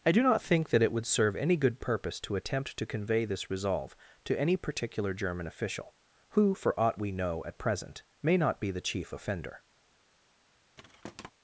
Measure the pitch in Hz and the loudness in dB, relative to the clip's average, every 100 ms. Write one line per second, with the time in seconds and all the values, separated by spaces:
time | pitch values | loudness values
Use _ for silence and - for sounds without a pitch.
0 | 165 180 262 - - 165 160 117 110 113 | 4 6 6 4 4 2 4 4 4 2
1 | - - 107 98 143 170 135 117 - 110 | 0 2 2 2 0 4 2 0 -4 -2
2 | 87 - - 98 - 135 127 - 113 107 | -2 -6 -4 -4 -2 -4 -4 -8 -6 -6
3 | 104 113 110 95 - 95 98 85 67 - | 0 0 0 -4 -4 -2 0 -2 -4 -14
4 | - _ - 120 151 180 - - 120 - | -20 _ -4 0 2 0 -2 -6 -6 -2
5 | 101 95 95 87 82 - 104 - - _ | -4 -2 -2 -2 -6 -6 -6 -6 -10 _
6 | _ _ _ - 202 190 117 - 113 92 | _ _ _ 2 2 2 0 2 0 0
7 | 104 92 92 82 - - 120 98 92 - | -4 -2 -4 -4 -8 -6 -2 -2 -6 -16
8 | _ _ 151 180 139 - 101 90 - 98 | _ _ 0 2 2 0 -2 -2 -4 -6
9 | - - - 92 78 - _ _ _ _ | -6 -8 -4 -6 -6 -14 _ _ _ _
10 | _ _ _ _ _ _ _ - - _ | _ _ _ _ _ _ _ -20 -20 _
11 | - - - _ | -18 -16 -18 _